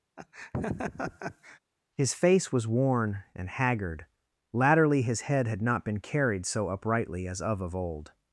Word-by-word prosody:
His 135 -4 +1
face 180 0 +5
was 125 -3 +1
worn 115 -4 +1
and 90 +1 -8
haggard; 95 - -1 0.4
latterly 145 +2 +6
his 115 -3 -1
head 140 -4 +1
had 110 -2 -4
not 120 0 +1
been 105 -1 -3
carried 115 - 0
so 105 0 -1
uprightly 95 -3 -2
as 90 +1 -6
of 105 +1 -2
of 90 0 -7
old. 85 -5 -7
110 Hz, 135 wpm, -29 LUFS, 95-130 Hz, 0.4 s, latterly